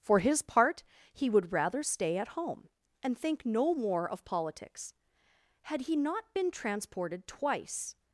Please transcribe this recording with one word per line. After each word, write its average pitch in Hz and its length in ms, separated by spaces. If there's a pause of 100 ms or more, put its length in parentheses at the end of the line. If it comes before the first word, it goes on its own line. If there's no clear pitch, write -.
For 208 180
his 277 220
part 254 420 (300)
he 269 160
would 196 240
rather 180 300
stay 175 360
at 208 120
home, - 400 (340)
and 254 140
think 311 280
no 247 280
more 190 360
of - 140
politics. - 720 (680)
Had 294 180
he 320 140
not 311 380
been 370 180
transported 185 760
twice? - 680 (180)